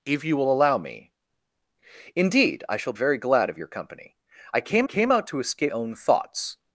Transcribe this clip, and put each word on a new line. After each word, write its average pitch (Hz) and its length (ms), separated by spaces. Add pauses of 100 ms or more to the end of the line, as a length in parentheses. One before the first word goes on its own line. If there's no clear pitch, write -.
"If 139 180
you 156 120
will 135 160
allow 135 280
me" 64 320 (1040)
"Indeed, 190 520
I 104 80
shall 117 180
very 131 240
glad 120 320
of 80 100
your 80 120
company. - 480 (360)
I 117 60
came 240 300
came 233 320
out 233 160
to 147 100
escape - 340
own 113 260
thoughts. - 640 (160)